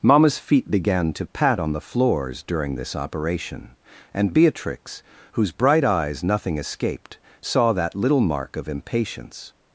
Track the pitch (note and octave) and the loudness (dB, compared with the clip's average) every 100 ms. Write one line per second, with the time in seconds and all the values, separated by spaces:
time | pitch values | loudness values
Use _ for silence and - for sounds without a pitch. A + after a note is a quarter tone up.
0 | A#2 D3 D#3 - - C#3+ - G2+ E2+ F#2 | 6 6 6 2 0 0 2 0 2 2
1 | E2 - F#2 - D3 A2 D#2+ D2+ - A#2+ | 0 -2 -8 0 0 2 -2 -4 -4 0
2 | B2+ D#2+ C2 B1+ - E2 C#2+ B1+ B1+ - | 2 2 -2 -10 -4 -4 -2 -4 -6 -6
3 | C#2 D#2+ D#2 F2 - - B1 - _ - | -6 -4 -4 -4 -6 -12 -14 -20 _ -20
4 | - G2 G2+ F2 E3 - - B1+ - - | -10 -2 0 4 2 2 -8 -8 -14 -18
5 | _ - - - G2 - B2+ D#3+ C3 F#2 | _ -20 -8 -2 -2 2 2 4 2 0
6 | D2 C#2+ F2 G#2 F#2+ D2+ C#2 - A2 C2+ | -2 -2 -2 -2 -2 -4 -6 -4 -4 -4
7 | - - _ _ - C3+ A#2 F#2+ E2+ G2 | -12 -20 _ _ -4 0 2 2 -2 -2
8 | A#2+ C#3+ G2 C#2+ C2+ - D2 C#2+ - A#2+ | 0 2 2 0 -6 -8 -6 -8 -4 -4
9 | A2 - A#1 - - _ _ | -4 -8 -16 -18 -20 _ _